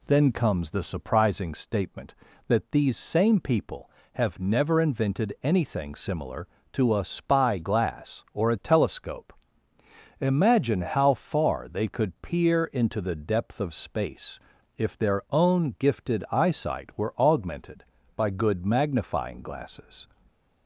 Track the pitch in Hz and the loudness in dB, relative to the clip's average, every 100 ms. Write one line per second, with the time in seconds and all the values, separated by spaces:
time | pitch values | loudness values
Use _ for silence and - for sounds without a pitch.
0 | - 143 143 - 113 90 82 101 - 90 | 2 4 4 2 0 0 -2 -4 -4 -8
1 | - 110 110 92 87 76 - 107 95 - | 0 2 2 0 -6 -8 -4 -4 -4 -8
2 | 69 _ - - - 117 - 147 143 117 | -16 _ -20 -20 0 0 2 2 2 -2
3 | - 160 214 214 - 117 - - - _ | -2 2 4 2 2 -2 -2 -14 -14 _
4 | _ - 117 - 92 113 147 160 160 117 | _ -2 -2 -2 0 2 2 2 2 2
5 | 107 95 107 - 135 180 151 92 73 73 | -2 0 -4 -2 0 0 0 -6 -8 -6
6 | - 87 67 65 87 _ _ - 123 104 | -4 -4 -6 -8 -10 _ _ 0 2 2
7 | 92 - - 139 127 98 90 110 107 58 | -2 -10 0 2 2 0 0 0 0 -4
8 | - - _ 104 113 117 - 165 123 - | -16 -20 _ -2 0 0 2 4 4 -2
9 | - 73 - - _ _ _ _ _ - | -8 -10 -12 -20 _ _ _ _ _ -20
10 | - _ 135 135 208 240 120 98 90 139 | -20 _ 0 2 4 4 2 0 0 2
11 | 139 131 - 147 151 69 62 95 107 - | 2 2 -2 0 0 -2 -6 -4 -4 0
12 | 104 - - 175 170 165 165 127 117 107 | -2 -4 -4 0 2 2 0 0 0 0
13 | 90 80 76 113 - - 92 - - - | -4 -6 -2 -2 -2 -6 -6 -6 -8 -4
14 | 92 - - - _ _ _ - 110 - | -4 -6 -14 -16 _ _ _ -6 -6 0
15 | 107 98 - 147 175 180 156 - 139 - | 0 0 0 2 4 2 0 0 0 0
16 | - 110 - 117 175 - - 65 - - | -4 -4 -2 0 0 0 -6 -6 -8 -6
17 | 107 - 139 156 90 73 - 73 - _ | -4 2 2 2 -2 -8 -12 -20 -20 _
18 | _ - 110 95 110 92 95 123 151 131 | _ -4 -2 0 0 0 0 0 2 0
19 | - 73 62 62 - 67 - - - - | -2 -4 -4 -10 -12 -12 -12 -14 -14 -16
20 | - _ _ _ _ _ | -16 _ _ _ _ _